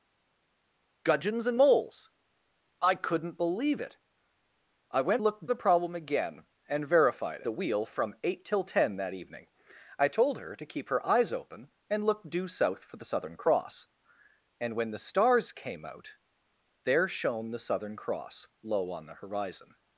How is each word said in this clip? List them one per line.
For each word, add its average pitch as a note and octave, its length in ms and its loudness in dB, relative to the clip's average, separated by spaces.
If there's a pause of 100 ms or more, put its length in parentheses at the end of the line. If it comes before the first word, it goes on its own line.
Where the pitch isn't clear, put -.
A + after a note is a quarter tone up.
(1000)
Gudgeons G#3 440 0
and A#3+ 120 0
moles! B3 540 4 (680)
I F3+ 160 4
couldn't E3+ 400 -2
believe G#3+ 420 0
it. - 200 -10 (920)
I C3 100 2
went G3+ 220 2
look G#3 260 0
the A#3+ 100 0
problem F3 380 4
again, C3 520 -4 (200)
and D3 220 -2
verified B2 540 4
the A#2 80 0
wheel A2 340 0
from A2 380 -4
eight F3+ 220 -2
till G3+ 180 0
ten C3 360 0
that F#2+ 160 -4
evening. - 340 -14 (500)
I C#3+ 80 4
told A#3 320 2
her F2 160 -10
to D3+ 120 -12
keep - 240 -8
her C3 140 0
eyes G#3 280 2
open F#2+ 380 -8 (200)
and G#3 140 0
look G#3 260 0
due F3+ 160 -2
south G2+ 380 0
for - 140 -18
the - 60 -12
Southern E2+ 320 -4
Cross. - 520 0 (720)
And A#2 160 -4
when A2+ 160 -2
the G#2+ 60 -8
stars A3+ 520 2
came F2 340 -10
out, - 340 -16 (680)
there E3 240 2
shone A2+ 420 -2
the A#2 80 -6
Southern G#2 380 -4
Cross - 500 -6 (160)
low G2 300 -2
on D#2+ 140 -8
the E2 80 -14
horizon. G2+ 600 -6 (220)